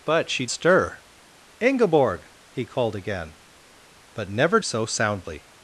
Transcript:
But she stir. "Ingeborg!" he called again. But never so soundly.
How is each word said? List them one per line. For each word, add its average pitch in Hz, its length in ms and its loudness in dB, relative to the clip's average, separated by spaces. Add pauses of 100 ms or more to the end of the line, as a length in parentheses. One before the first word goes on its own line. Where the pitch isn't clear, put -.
But 156 260 0
she - 180 -4
stir. 160 500 2 (640)
"Ingeborg!" 165 640 2 (240)
he 127 140 -6
called 110 320 -4
again. 87 400 -8 (760)
But 101 160 -8
never 127 340 2
so 113 220 -2
soundly. 101 600 -4 (180)